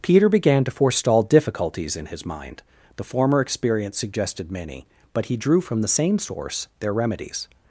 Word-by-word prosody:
Peter 195 Hz, +3 st, +6 dB
began 155 Hz, -11 st, +4 dB
to 130 Hz, -, -4 dB
forestall 125 Hz, -4 st, +3 dB
difficulties 150 Hz, +8 st, +1 dB
in -, -, -10 dB
his -, -, -12 dB
mind. -, -, -11 dB, 0.3 s
The -, -, -8 dB
former 135 Hz, +3 st, +2 dB
experience 110 Hz, -6 st, -2 dB
suggested 100 Hz, -5 st, -5 dB
many, 80 Hz, -8 st, -11 dB, 0.3 s
but -, -, -2 dB
he 125 Hz, -, -3 dB
drew 150 Hz, +11 st, +3 dB
from 115 Hz, -10 st, -3 dB
the 110 Hz, -, -2 dB
same 160 Hz, -, +3 dB
source 200 Hz, -, -6 dB
their 105 Hz, -1 st, -3 dB
remedies. 115 Hz, -2 st, -4 dB
120 Hz, 170 wpm, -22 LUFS, 105-150 Hz, 0.3 s, Peter